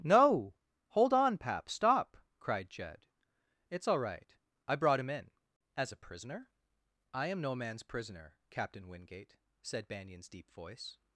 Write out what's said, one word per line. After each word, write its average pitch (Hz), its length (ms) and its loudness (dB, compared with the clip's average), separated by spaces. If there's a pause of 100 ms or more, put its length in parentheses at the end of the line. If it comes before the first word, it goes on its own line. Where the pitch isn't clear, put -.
"No! 180 520 6 (340)
Hold 247 240 6
on, 262 240 4
Pap - 320 -6
stop!" - 480 2 (220)
cried 98 300 -4
Jed. - 360 -12 (640)
"It's 175 180 -6
all 185 120 2
right. 101 360 -8 (320)
I 139 80 0
brought 143 240 4
him 131 100 -6
in. 147 200 -8 (480)
"As 131 140 -4
a 107 40 -12
prisoner?" 123 540 -14 (640)
"I 135 140 -2
am 190 120 -4
no 135 160 -2
man's 117 280 -6
prisoner, 98 560 -10 (100)
Captain 101 380 -6
Wingate," 90 480 -16 (260)
said 110 260 -8
Banion's 95 400 -14
deep - 240 -18
voice. 92 460 -14 (180)